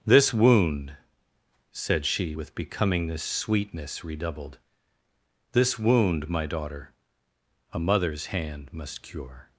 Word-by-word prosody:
"This 140 -2 +8
wound," 85 - +4 0.7
said - - -1
she 80 -4 -1
with 75 -1 -9
becomingness 85 -6 -2
sweetness 100 -9 -2
redoubled, 80 -3 -7 0.9
"this 125 0 +3
wound, 105 -10 +3
my 80 -2 -1
daughter, 75 -1 -7 0.8
a - - -4
mother's 85 -4 0
hand 75 -6 -6
must 80 -3 -9
cure. 65 0 -12
80 Hz, 105 wpm, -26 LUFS, 75-100 Hz, 0.9 s, This